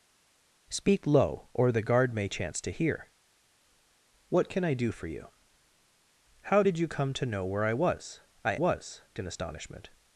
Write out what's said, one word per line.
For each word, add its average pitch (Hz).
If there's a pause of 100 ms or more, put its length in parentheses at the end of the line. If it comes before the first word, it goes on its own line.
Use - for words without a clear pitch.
(720)
'Speak -
low, 120
or 123
the 113
guard 123
may 104
chance 82
to 95
hear. 147 (1200)
What 180
can 185
I 156
do 120
for -
you?' 73 (1120)
'How 202
did 190
you 165
come 135
to 135
know 101
where 101
I 110
was?' - (240)
I -
was - (180)
in 101
astonishment. - (260)